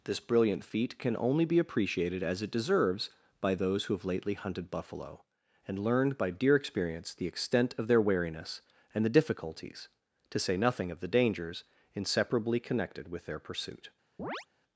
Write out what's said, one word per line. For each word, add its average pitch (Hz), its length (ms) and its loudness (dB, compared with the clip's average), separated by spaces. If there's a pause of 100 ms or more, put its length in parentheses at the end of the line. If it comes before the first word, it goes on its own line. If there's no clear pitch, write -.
This 101 160 -4
brilliant 113 440 4
feat 113 340 -2
can 120 200 0
only 143 280 2
be 170 140 2
appreciated 92 640 0
as 92 180 -2
it 104 100 -4
deserves 117 580 0 (300)
by 95 160 2
those 95 300 0
who - 80 -2
have 98 120 -4
lately 95 280 -2
hunted 92 380 -6
buffalo, 80 520 -10 (440)
and 98 100 -4
learned 127 400 2
by 92 140 0
dear 127 240 4
experience 85 580 -2
the 90 140 -4
extent 123 500 0
of 110 100 -4
their 117 140 6
wariness, 87 600 0 (320)
and 110 120 2
the 113 40 2
difficulties, - 800 0 (420)
to - 80 0
say 92 180 0
nothing 104 340 0
of 82 80 -10
the 92 80 -8
dangers, 90 560 0 (300)
inseparably 113 680 0
connected 92 500 -4
with 85 160 -8
their 78 140 -8
pursuit. - 520 -10 (840)